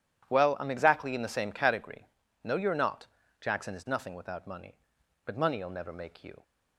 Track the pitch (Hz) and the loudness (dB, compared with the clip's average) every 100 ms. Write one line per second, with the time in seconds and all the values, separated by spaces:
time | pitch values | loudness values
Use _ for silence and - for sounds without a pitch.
0 | _ _ _ 131 143 139 139 123 156 147 | _ _ _ 6 6 4 -4 6 6 6
1 | 139 127 113 - 104 - 135 113 - - | 0 -4 -2 -2 -4 2 2 2 -6 -16
2 | - _ _ _ 113 151 196 156 127 - | -18 _ _ _ -4 -2 0 0 0 -2
3 | - _ _ _ 120 104 - 92 123 131 | -18 _ _ _ -4 -2 -4 -8 -4 -4
4 | 98 90 87 90 - 90 95 - _ _ | -4 -12 -10 -10 -10 -12 -14 -20 _ _
5 | _ _ - 110 160 123 90 92 87 85 | _ _ -10 0 0 0 -6 -6 -8 -10
6 | 85 - - - _ _ _ | -12 -14 -18 -18 _ _ _